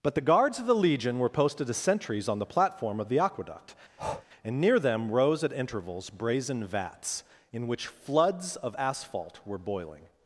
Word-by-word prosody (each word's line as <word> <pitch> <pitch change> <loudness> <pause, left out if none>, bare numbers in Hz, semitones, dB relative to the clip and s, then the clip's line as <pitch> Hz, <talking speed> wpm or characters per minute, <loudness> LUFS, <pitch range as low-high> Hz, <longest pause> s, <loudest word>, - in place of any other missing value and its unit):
But - - 0
the - - +2
guards 285 - +5
of 250 - -7
the 245 0 +6
Legion 140 - +2
were 125 -1 +3
posted 145 -1 +1
as 120 - -1
sentries 185 - 0
on 105 -2 0
the 100 - -2
platform 120 - +1
of 105 - -4
the - - +3
aqueduct, - - -3 0.7
and 115 +6 -3
near 235 +7 +7
them 110 - 0
rose 145 +7 +4
at 155 - +1
intervals 100 -8 -6
brazen 120 0 -2
vats, - - -4 0.3
in 115 +1 -6
which 120 0 -3
floods 170 +4 +1
of - - -7
asphalt 135 -1 -4
were 100 -1 -7
boiling. 85 -5 -8
125 Hz, 180 wpm, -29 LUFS, 110-155 Hz, 0.7 s, near